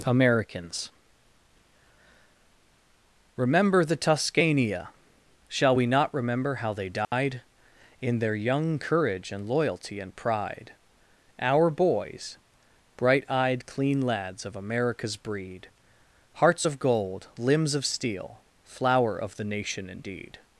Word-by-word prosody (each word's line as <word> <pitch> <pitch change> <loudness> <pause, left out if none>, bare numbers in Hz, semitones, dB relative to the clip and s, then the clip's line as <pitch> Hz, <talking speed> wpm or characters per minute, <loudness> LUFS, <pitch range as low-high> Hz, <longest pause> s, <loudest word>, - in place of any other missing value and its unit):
Americans, 115 -9 +2 2.5
remember 175 +8 +4
the 165 0 0
Tuscania! 150 -5 +2 0.6
Shall 130 -3 +4
we 125 -1 +3
not 130 +3 +3
remember 130 0 -2
how 115 -3 -3
they 100 -2 -6
died 125 +6 -2 0.6
In 120 -2 0
their 110 -1 0
young 140 +9 0
courage 145 - -1
and 100 +1 -9
loyalty 120 - -2
and 95 -2 -11
pride, - - -4 0.7
Our 160 +5 +4
boys 170 +2 -1 0.6
bright 130 +2 +4
eyed, 130 -1 0
clean 140 0 0
lads 100 -7 -3
of 100 - -10
America's 115 +2 -3
breed, 95 -4 -10 0.7
Hearts 175 +3 +4
of 150 -5 -1
gold, 105 -8 -1
limbs 145 +5 +2
of 140 -3 0
steel, - - -4 0.3
flower 130 -2 +2
of 105 -2 -8
the 110 - -7
nation 105 -2 -5
indeed? 95 -1 -13
125 Hz, 115 wpm, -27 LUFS, 105-140 Hz, 2.5 s, remember